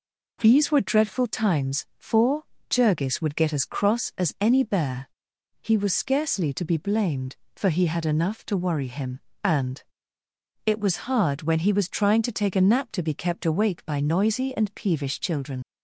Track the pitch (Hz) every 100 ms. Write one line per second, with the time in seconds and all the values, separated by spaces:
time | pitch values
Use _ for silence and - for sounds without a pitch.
0 | _ _ _ _ 220 269 294 294 190 214
1 | 214 - 247 - 220 156 135 139 - _
2 | - 220 240 302 _ - _ - 240 175
3 | 135 - 156 - 156 143 - - 202 233
4 | - - 180 - 214 262 226 190 139 127
5 | 131 _ _ _ _ _ - 214 196 -
6 | - 269 302 - 151 139 165 165 196 214
7 | 196 135 131 - - - 196 160 170 170
8 | 156 151 175 220 - 190 180 156 131 127
9 | 131 127 _ - - 147 127 127 _ _
10 | _ _ _ _ _ _ - 208 196 -
11 | - 254 160 139 151 160 175 202 - -
12 | 202 226 226 - 202 190 185 247 - -
13 | 160 147 180 170 165 160 220 175 - 143
14 | 147 170 214 214 262 240 214 - 202 156
15 | 139 - - 151 135 131 - _